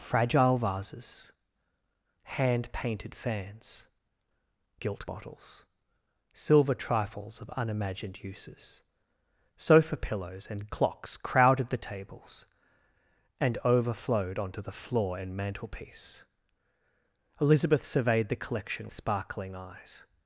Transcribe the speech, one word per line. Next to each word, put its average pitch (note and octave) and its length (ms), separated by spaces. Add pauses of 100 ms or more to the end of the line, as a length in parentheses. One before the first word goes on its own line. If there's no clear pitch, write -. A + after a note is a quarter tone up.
Fragile B2+ 560
vases, G2 720 (920)
hand B2 500
painted - 420
fans, G#2+ 720 (920)
gilt - 300
bottles, - 640 (680)
silver C#3+ 420
trifles G#2 680
of A2 100
unimagined G#2 760
uses, - 580 (760)
sofa - 380
pillows F#2+ 560
and G#2 200
clocks - 460
crowded B2+ 540
the A#2+ 80
tables - 680 (920)
and A#2+ 240
overflowed A#2 760
onto G2 240
the - 140
floor G2 420
and F#2 180
mantelpiece. - 840 (1160)
Elizabeth D3+ 440
surveyed A2+ 440
the B2 80
collection - 560
sparkling F#2+ 640
eyes. - 480 (220)